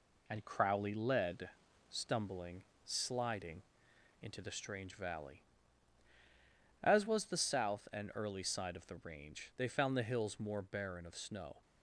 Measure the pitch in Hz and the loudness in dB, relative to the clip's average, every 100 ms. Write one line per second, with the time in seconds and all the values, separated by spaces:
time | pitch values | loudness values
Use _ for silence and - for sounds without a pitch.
0 | _ - - 110 - - 98 101 104 107 | _ -20 -6 -6 -6 2 4 6 2 0
1 | 113 131 87 87 90 - - - - - | 4 4 4 0 -8 -12 -20 -20 -10 -8
2 | - 120 101 92 87 90 - _ - - | 0 0 0 -4 -6 -8 -14 _ -4 -2
3 | - 123 120 104 85 85 - _ - - | 0 2 2 0 -4 -10 -14 _ -20 -20
4 | - - - - 98 - - 98 92 - | -20 -14 -10 -8 -6 -6 -6 -6 -6 -4
5 | 92 80 71 69 - _ _ _ _ - | -4 -2 -6 -14 -20 _ _ _ _ -20
6 | - - - - - - - - - 208 | -20 -20 -20 -20 -20 -20 -20 2 8 8
7 | 208 220 - 175 - 135 107 104 - 107 | 6 0 2 0 2 2 2 0 -4 -6
8 | 104 - 107 95 92 - 92 82 - 85 | -4 -2 -2 -2 -2 -2 -2 -4 -8 -10
9 | 87 76 76 - - - 123 - 135 131 | -8 -10 -10 -12 -12 -2 0 4 4 4
10 | 110 123 107 - 107 104 92 104 98 90 | 2 2 2 -2 -2 -2 -2 -2 -2 -4
11 | 85 - - 101 78 - _ - | -8 -10 -6 -6 -6 -10 _ -20